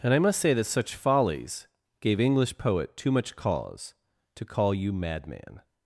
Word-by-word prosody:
And 125 Hz, +1 st, +3 dB
I 140 Hz, -, +6 dB
must 200 Hz, +3 st, +4 dB
say 165 Hz, -6 st, +4 dB
that 115 Hz, -3 st, +1 dB
such 110 Hz, +2 st, -2 dB
follies 135 Hz, -, 0 dB, 0.3 s
gave 105 Hz, -1 st, +1 dB
English 130 Hz, +1 st, +3 dB
poet -, -, -2 dB
too 135 Hz, -, -1 dB
much 130 Hz, -2 st, 0 dB
cause -, -, -5 dB, 0.4 s
to -, -, -10 dB
call 100 Hz, -1 st, +1 dB
you 100 Hz, +1 st, -2 dB
madman. 85 Hz, -5 st, -8 dB
120 Hz, 175 wpm, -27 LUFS, 100-135 Hz, 0.4 s, I